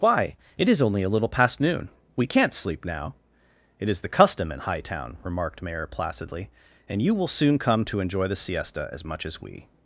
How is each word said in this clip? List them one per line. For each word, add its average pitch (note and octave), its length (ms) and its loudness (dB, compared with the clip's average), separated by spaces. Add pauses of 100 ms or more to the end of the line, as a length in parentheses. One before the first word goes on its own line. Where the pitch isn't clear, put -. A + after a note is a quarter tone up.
"Why, D#3 340 2 (220)
it F#3 100 2
is F3 140 6
only G2+ 220 4
a F#2 60 0
little G#2+ 200 2
past - 300 2
noon. D#3+ 300 0 (260)
We B2 100 2
can't C4 300 2
sleep - 300 -2
now." E2 280 -6 (680)
"It G2+ 80 -2
is G2+ 140 0
the - 80 -8
custom G2+ 420 4
in C2+ 100 -8
Hightown," D#2 600 -6
remarked F2 400 -6
Mayor E2 240 -6
placidly, E2 640 -8 (400)
"and G2+ 140 0
you F#3+ 100 2
will F#3 140 0
soon D3 320 4
come A2+ 260 2
to G2+ 140 -4
enjoy F#2+ 280 -2
the F#2+ 80 -2
siesta D#2+ 560 -4
as - 140 -10
much D#2 220 -8
as - 120 -8
we. G1+ 280 -16 (180)